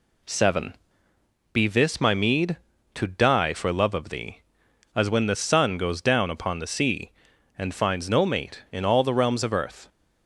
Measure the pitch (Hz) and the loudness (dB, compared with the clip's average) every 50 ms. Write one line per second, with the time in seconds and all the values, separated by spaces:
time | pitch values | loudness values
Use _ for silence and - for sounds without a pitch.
0 | _ _ _ _ _ - - - 107 98 87 87 67 - - _ _ _ _ _ | _ _ _ _ _ -10 0 2 2 4 4 2 -4 -6 -12 _ _ _ _ _
1 | _ _ _ _ _ _ _ _ _ _ _ 117 110 104 98 117 143 165 - - | _ _ _ _ _ _ _ _ _ _ _ 0 0 2 4 2 2 2 0 0
2 | 135 113 101 98 101 110 127 151 170 175 165 - _ _ _ _ _ _ _ - | 2 2 2 2 2 2 2 2 0 -2 -4 -8 _ _ _ _ _ _ _ -6
3 | 110 95 92 - 117 131 139 110 87 78 80 - - 92 87 92 104 107 101 82 | -6 -6 2 2 4 4 4 4 2 0 -2 -2 -2 -2 0 2 0 0 0 -4
4 | 76 - - 64 57 57 - _ _ _ _ _ _ _ _ _ _ _ _ 110 | -6 -6 -10 -10 -10 -12 -14 _ _ _ _ _ _ _ _ _ _ _ _ 0
5 | 107 101 107 117 113 104 101 - - - 156 160 151 107 92 85 90 87 87 87 | 0 2 2 0 2 0 -2 -2 0 0 2 2 2 0 0 -2 -2 -2 -2 0
6 | _ 127 127 123 101 87 82 - - 95 87 82 80 - - - 143 131 95 - | _ 2 2 2 0 -2 -4 -6 -6 -6 -6 -6 -8 -8 -4 -2 0 0 0 -4
7 | - - _ _ _ _ _ _ _ _ _ - 98 92 90 - 110 98 92 90 | -8 -16 _ _ _ _ _ _ _ _ _ -6 -6 -6 -2 -2 0 0 0 -2
8 | 87 92 107 139 190 196 131 87 69 - - - - _ - 92 95 98 113 127 | -2 0 2 2 2 2 -2 -4 -6 -8 -16 -20 -18 _ -8 -2 0 2 2 2
9 | 131 135 123 123 123 120 120 113 120 113 110 90 69 - - - - - _ _ | 2 2 2 2 2 0 0 -2 -2 -2 -2 -2 -2 -4 -10 -18 -20 -20 _ _
10 | _ _ _ _ _ | _ _ _ _ _